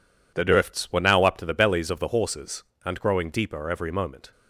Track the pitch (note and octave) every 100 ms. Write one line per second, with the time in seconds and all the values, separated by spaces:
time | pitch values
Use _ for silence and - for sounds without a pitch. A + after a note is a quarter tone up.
0 | _ _ _ - F2+ F#2 - - - F2
1 | F#2 G2 F#2+ - E2 D#2+ G#2+ F2 E2 F2
2 | E2 A#2 G2 D2 C2+ - _ _ F2+ F#2
3 | G#2+ F#2+ E2 A2+ G#2+ D2+ D#2 F2 E2+ F#2
4 | F2 C2 - _